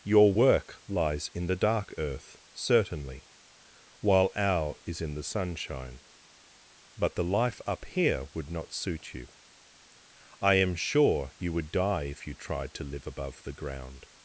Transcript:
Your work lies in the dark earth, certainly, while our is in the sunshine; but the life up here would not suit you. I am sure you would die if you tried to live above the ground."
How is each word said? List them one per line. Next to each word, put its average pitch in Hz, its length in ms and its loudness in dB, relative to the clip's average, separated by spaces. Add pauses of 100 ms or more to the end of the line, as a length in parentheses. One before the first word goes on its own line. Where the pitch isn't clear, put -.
Your 104 300 8
work 104 560 2
lies 78 460 0
in 87 140 -4
the 90 100 2
dark 104 420 0
earth, 73 400 -6 (140)
certainly, 76 760 -2 (760)
while 95 340 6
our 90 480 0
is - 160 -6
in 76 140 -4
the 73 100 -6
sunshine; 73 800 -6 (960)
but 101 180 0
the 87 80 0
life 110 420 0
up 98 200 -4
here 92 480 0
would 76 160 -8
not 82 240 -8
suit - 400 -8
you. 62 140 -12 (1120)
I 98 140 4
am 92 200 4
sure 85 640 2
you 87 160 -4
would 80 180 -2
die 92 320 0
if 71 240 -8
you 71 60 -8
tried 69 400 -8
to - 100 -8
live 69 240 -8
above 69 360 -10
the 71 100 -8
ground." 67 540 -10 (160)